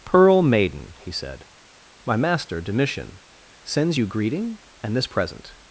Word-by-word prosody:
"Pearl 185 +1 +7
Maiden," 100 - +1
he - - -13
said, 70 -2 -8 0.6
"my - - +1
master, 145 - -1
Domitian, 115 +11 -3 0.4
sends 155 0 0
you 115 -4 +1
greeting 150 - -3 0.2
and 110 -1 -5
this 130 0 0
present. - - -5
125 Hz, 135 wpm, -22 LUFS, 105-170 Hz, 0.6 s, Pearl